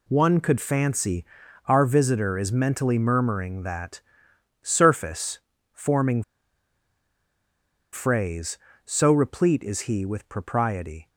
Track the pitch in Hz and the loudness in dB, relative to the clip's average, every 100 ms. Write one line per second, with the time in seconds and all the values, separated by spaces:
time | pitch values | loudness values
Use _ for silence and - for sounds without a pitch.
0 | _ 139 160 170 - 123 - 139 143 127 | _ 2 4 4 2 0 0 -2 0 -2
1 | 101 90 - - - - - 135 135 143 | -4 -4 -6 -20 -20 -12 2 2 4 4
2 | 131 120 98 95 98 123 131 131 131 117 | 2 0 0 -2 -2 0 -2 0 0 2
3 | 117 123 123 101 92 95 92 87 87 - | 2 2 0 -2 -6 -8 -8 -8 -10 -16
4 | _ _ _ _ _ _ - - 165 - | _ _ _ _ _ _ -6 4 4 4
5 | 80 78 - - _ _ _ - - 143 | -6 -8 -10 -12 _ _ _ -6 0 2
6 | 135 120 104 _ _ _ _ _ _ _ | 2 0 -4 _ _ _ _ _ _ _
7 | _ _ _ _ _ _ _ _ _ - | _ _ _ _ _ _ _ _ _ -4
8 | 131 117 92 82 85 - _ _ - - | 0 0 0 -6 -8 -12 _ _ -8 2
9 | 151 147 139 - 180 143 - 101 - 104 | 4 4 2 2 2 2 -2 -6 -4 -4
10 | 95 104 _ 104 - 120 117 98 80 80 | -2 -6 _ -10 -4 -2 -2 -2 -8 -12
11 | - | -18